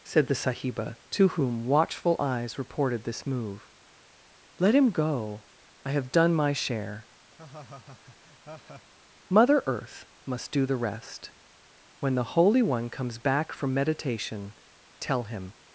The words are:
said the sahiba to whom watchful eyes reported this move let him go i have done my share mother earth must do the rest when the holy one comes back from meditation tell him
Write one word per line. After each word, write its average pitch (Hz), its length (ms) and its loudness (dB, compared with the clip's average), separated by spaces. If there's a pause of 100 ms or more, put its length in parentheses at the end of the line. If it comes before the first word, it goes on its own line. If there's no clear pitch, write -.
said 147 240 2
the 143 60 0
sahiba 120 640 -4 (140)
to 190 180 6
whom 120 360 0
watchful 156 540 2
eyes 123 380 -2
reported 123 460 -2
this - 220 -6
move 117 440 -4 (880)
let 196 140 4
him 269 180 6
go 123 520 -2 (420)
i 139 60 -4
have 135 200 -2
done 170 220 4
my 147 200 2
share 107 540 -6 (2250)
mother 240 360 6
earth 113 400 -4 (200)
must 127 260 -6
do 135 140 2
the 131 120 0
rest 117 540 -6 (680)
when 135 160 0
the 123 200 -2
holy 208 260 6
one 120 280 0
comes 120 280 -6
back 139 340 0
from 135 220 -2
meditation 120 800 -2 (460)
tell 127 240 -2
him 101 320 -8 (180)